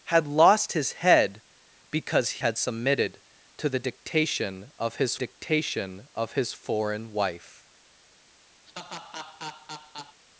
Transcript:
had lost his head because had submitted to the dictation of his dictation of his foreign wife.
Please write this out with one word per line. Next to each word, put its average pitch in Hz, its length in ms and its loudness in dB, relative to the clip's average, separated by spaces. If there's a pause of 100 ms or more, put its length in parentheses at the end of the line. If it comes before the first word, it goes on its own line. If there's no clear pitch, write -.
had 165 220 4
lost 160 460 6
his 147 200 -2
head 120 480 4 (500)
because 147 500 -2
had 117 200 0
submitted 117 640 0 (380)
to 151 120 -2
the 127 100 0
dictation 117 960 -4
of 113 200 -4
his 127 180 -2
dictation 117 1000 -4
of 113 200 -4
his 131 180 -2
foreign 107 600 -4
wife. 98 540 -4 (2750)